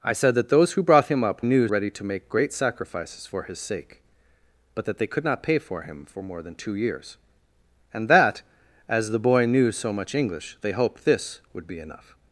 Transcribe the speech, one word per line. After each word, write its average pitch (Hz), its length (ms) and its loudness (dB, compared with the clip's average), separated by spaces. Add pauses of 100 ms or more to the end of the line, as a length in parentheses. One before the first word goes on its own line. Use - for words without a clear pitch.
I 113 100 -2
said 127 220 2
that 120 140 0
those 165 240 4
who 196 100 0
brought 156 260 6
him 135 140 0
up 101 200 -2
knew 120 260 4
ready 101 240 0
to 101 140 -14
make 98 240 -8
great 139 240 0
sacrifices - 720 -6
for 92 160 -8
his 90 160 -12
sake, - 420 -10 (760)
but 110 120 -6
that 104 140 -6
they - 80 0
could - 160 -4
not 143 200 -2
pay 160 160 0
for 85 240 -8
him 73 220 -14
for - 160 -12
more 90 220 -10
than 82 120 -14
two 107 200 -8
years; 101 420 -6 (760)
and 110 160 -6
that, 147 340 6 (440)
as 113 220 -2
the 113 100 -2
boy 123 260 4
knew 123 260 4
so 110 200 -4
much 101 220 -6
English, 110 480 -4
they 104 100 -4
hoped 110 340 -2
this - 360 0 (120)
would 80 140 -12
be 85 120 -10
enough. 78 360 -16 (160)